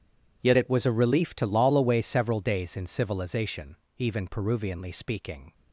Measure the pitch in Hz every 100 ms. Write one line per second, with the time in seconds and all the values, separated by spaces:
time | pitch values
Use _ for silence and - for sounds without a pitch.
0 | _ _ _ _ 123 127 120 127 131 113
1 | 120 147 175 - 110 107 131 143 123 117
2 | - 127 110 110 104 98 87 - 90 -
3 | 107 98 90 117 107 - 73 - _ _
4 | 120 104 92 - 101 117 104 87 92 -
5 | - 107 - 76 80 _ _